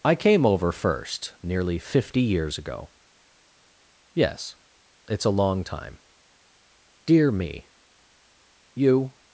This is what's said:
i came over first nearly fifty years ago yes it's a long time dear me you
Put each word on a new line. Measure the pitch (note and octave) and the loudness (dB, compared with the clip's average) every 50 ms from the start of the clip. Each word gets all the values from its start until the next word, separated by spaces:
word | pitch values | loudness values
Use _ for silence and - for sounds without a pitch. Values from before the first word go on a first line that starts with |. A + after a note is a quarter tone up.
| - | 2
i | C#3+ E3 | 2 0
came | D#3+ - G#3 G#3+ F#3+ C#3 | 2 4 4 4 6 6
over | A2 G2 F2 F2 E2+ | 4 4 2 0 -2
first | E2 - - F2 D2 A#1+ - - - - - - - _ - | -2 0 -2 -2 -2 -2 -8 -12 -12 -12 -12 -16 -16 _ -6
nearly | F2 F2+ F#2 F#2 F2 F2 | -4 -2 -2 0 -2 -4
fifty | E2 - - - C#3 A#2 - - B2+ | -4 -6 0 0 0 0 0 -2 -2
years | B2+ A2+ F#2+ E2+ D#2+ D2+ D2+ | 0 0 0 0 -2 -4 -6
ago | - C#2+ - A#1+ - - - _ _ _ _ _ _ _ _ _ _ _ _ _ _ _ _ _ _ _ _ _ _ _ _ _ | -10 -10 -12 -12 -12 -14 -18 _ _ _ _ _ _ _ _ _ _ _ _ _ _ _ _ _ _ _ _ _ _ _ _ _
yes | E3+ C3 D2 - - - - - _ _ _ _ _ _ _ _ _ _ - | -2 -2 -2 -2 -10 -14 -16 -16 _ _ _ _ _ _ _ _ _ _ -6
it's | A2 G2 - | -6 -2 0
a | A2 G2 | 0 2
long | G2+ G2 F#2+ F#2+ F#2+ F2+ | 2 2 2 0 -2 -4
time | - - D2+ - - - - _ _ _ _ _ _ _ _ _ _ _ _ _ _ _ _ _ _ _ _ _ | -8 -10 -10 -10 -14 -16 -20 _ _ _ _ _ _ _ _ _ _ _ _ _ _ _ _ _ _ _ _ _
dear | - D#3+ D#3+ D3+ C#3 | 2 4 4 4 2
me | A2 F#2 F2+ D2+ - - - _ _ _ _ _ _ _ _ _ _ _ _ _ _ _ _ _ _ _ _ _ _ | 2 0 -4 -6 -8 -14 -16 _ _ _ _ _ _ _ _ _ _ _ _ _ _ _ _ _ _ _ _ _ _
you | B2+ C#3 C3+ C3 C3 C3+ C3 _ _ _ _ | 2 4 4 4 4 2 -4 _ _ _ _